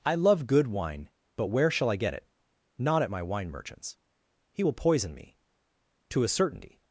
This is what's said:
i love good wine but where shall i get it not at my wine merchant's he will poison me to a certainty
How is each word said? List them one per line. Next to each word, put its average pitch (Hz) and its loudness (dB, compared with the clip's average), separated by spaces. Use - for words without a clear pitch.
i 156 2
love 170 4
good 139 4
wine 80 -4
but 107 -2
where 131 2
shall 139 0
i 104 0
get 98 -2
it - -12
not 151 0
at 95 -4
my 95 -6
wine 92 -6
merchant's - -14
he 202 -4
will 165 2
poison 117 0
me - -18
to 131 0
a 113 2
certainty - -4